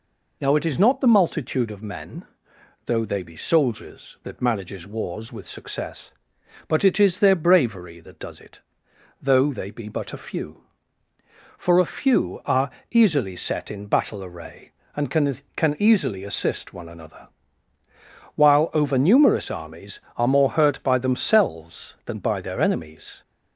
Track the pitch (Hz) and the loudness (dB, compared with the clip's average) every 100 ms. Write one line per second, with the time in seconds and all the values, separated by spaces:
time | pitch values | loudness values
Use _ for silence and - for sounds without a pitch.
0 | _ _ _ _ 139 147 156 127 214 262 | _ _ _ _ 0 2 0 2 2 4
1 | 247 220 170 - - 131 110 98 104 85 | 4 4 4 -2 -4 -2 -2 -4 -8 -8
2 | 80 139 - _ _ _ _ _ - 117 | -8 -12 -14 _ _ _ _ _ -2 -2
3 | 110 101 90 - - 165 131 107 80 - | 0 -4 -4 -10 2 2 2 -2 -12 -16
4 | - - - - 123 107 92 98 90 110 | -20 -14 -14 -2 0 0 -6 -10 -8 -6
5 | 95 90 113 113 - - - - 87 - | -4 -6 -8 -10 -10 -12 -8 -6 -6 -10
6 | - _ _ _ _ - _ 156 196 - | -20 _ _ _ _ -20 _ 2 2 2
7 | 202 - 202 180 156 185 120 98 87 85 | 0 4 4 4 4 4 4 -4 -12 -14
8 | 87 87 92 80 - - _ _ _ _ | -16 -10 -12 -12 -20 -20 _ _ _ _
9 | _ _ 135 131 147 110 95 110 107 110 | _ _ 2 2 2 -2 -8 -8 -6 -6
10 | 101 - - 180 82 - _ _ _ _ | -6 -10 -8 -8 -8 -12 _ _ _ _
11 | _ _ _ _ - _ - 175 175 - | _ _ _ _ -20 _ 2 2 2 -2
12 | 269 226 90 104 - 131 135 - _ 233 | 2 2 0 -6 -2 0 0 -8 _ 4
13 | 214 143 98 92 - 92 - 104 104 139 | 4 4 -4 -8 -4 -4 -4 -10 0 0
14 | - 104 92 87 80 - - _ _ - | 0 -8 -8 -10 -12 -14 -20 _ _ -6
15 | 143 160 143 131 _ - 156 147 208 214 | -2 0 0 -2 _ -2 -2 2 4 4
16 | 139 95 98 - - - - 92 85 85 | 2 -6 -6 -2 -2 -4 -12 -12 -12 -12
17 | 80 - - _ _ _ _ _ _ _ | -14 -16 -20 _ _ _ _ _ _ _
18 | - - - - 147 147 160 156 143 135 | -20 -20 -16 4 6 6 2 0 0 2
19 | 151 254 285 117 - 90 80 80 101 - | 4 6 6 2 -2 -8 -8 -12 -14 -16
20 | _ - 120 139 135 - 147 135 135 127 | _ -2 2 4 2 4 2 2 0 0
21 | 131 123 - 220 143 80 80 - - - | 0 -2 2 2 2 -4 -14 -16 -16 -14
22 | - 110 117 98 92 95 175 156 78 80 | -10 -4 -2 -2 -4 0 0 0 -6 -16
23 | - - _ _ _ | -20 -20 _ _ _